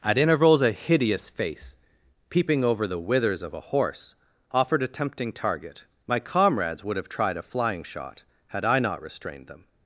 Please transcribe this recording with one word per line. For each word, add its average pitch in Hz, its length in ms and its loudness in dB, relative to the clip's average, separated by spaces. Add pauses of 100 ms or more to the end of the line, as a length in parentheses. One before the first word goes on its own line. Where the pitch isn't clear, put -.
At 107 140 2
intervals 156 460 6
a 117 80 4
hideous 120 580 0
face - 480 -8 (540)
peeping 156 320 2
over 110 240 2
the 90 120 -4
withers 101 440 0
of 80 100 -8
a 78 140 -12
horse, - 480 -4 (360)
offered 131 300 2
a 127 60 -2
tempting 135 460 -6
target. 80 500 -6 (240)
My 120 120 0
comrades 117 640 0
would 101 120 -4
have 95 140 -6
tried 95 280 -2
a 82 40 -6
flying 110 420 -4
shot - 400 -12 (240)
had 101 180 -6
I 123 140 2
not 92 220 -2
restrained 71 460 -12
them. 73 180 -18 (200)